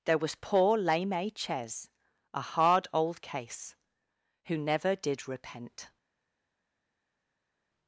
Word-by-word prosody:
There 165 -1 +5
was 155 -1 -3
Poor 200 +2 +4
Lame 180 0 +1
a 180 +4 -1
Ches, 165 - -6 0.4
a - - -3
hard 170 +3 +4
old 160 +1 0
case 120 -4 -9 0.7
Who 165 - -2
never 155 +5 +1
did 145 -9 -4
repent. 125 -2 -11
165 Hz, 105 wpm, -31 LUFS, 150-185 Hz, 0.7 s, There